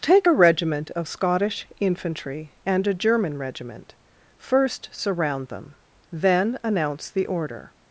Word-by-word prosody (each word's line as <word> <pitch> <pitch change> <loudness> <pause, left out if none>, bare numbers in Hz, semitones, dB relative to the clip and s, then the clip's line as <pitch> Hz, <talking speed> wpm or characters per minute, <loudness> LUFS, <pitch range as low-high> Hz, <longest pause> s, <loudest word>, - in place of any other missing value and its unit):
"Take 365 +3 +6
a 350 - +7
regiment 165 - +4
of 170 -3 -5
Scottish 185 +6 -1
infantry 160 -6 -3
and 190 +1 +1
a 200 - +3
German 195 -6 +1
regiment. 125 -3 -10 0.4
First 265 0 0
surround 150 - -2
them, 140 - -13 0.4
then 190 +8 +2
announce 155 -10 -2
the 190 -2 -1
order." 165 -5 -6
180 Hz, 130 wpm, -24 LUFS, 150-200 Hz, 0.4 s, a